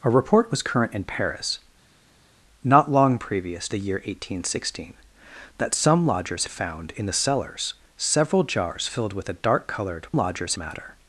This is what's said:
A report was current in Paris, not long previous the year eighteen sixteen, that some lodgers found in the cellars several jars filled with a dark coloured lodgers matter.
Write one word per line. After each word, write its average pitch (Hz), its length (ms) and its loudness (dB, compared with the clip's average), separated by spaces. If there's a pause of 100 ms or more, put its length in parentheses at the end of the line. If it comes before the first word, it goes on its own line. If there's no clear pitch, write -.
A 135 60 4
report 208 400 6
was - 140 -2
current 117 300 0
in 98 100 -4
Paris, - 560 -4 (1040)
not 139 260 6
long 135 300 6
previous 90 480 -4
the 107 100 -4
year 98 260 -2
eighteen 92 400 -6
sixteen, - 520 -6 (640)
that - 160 -2
some 165 320 4
lodgers 90 420 -2
found 82 480 -8
in 110 80 -6
the 98 80 -2
cellars - 640 -2 (240)
several 160 460 2
jars - 440 -4
filled 110 240 -4
with 98 160 -6
a 95 60 -6
dark - 340 0
coloured 90 480 -6
lodgers 90 420 0
matter. - 400 -12 (100)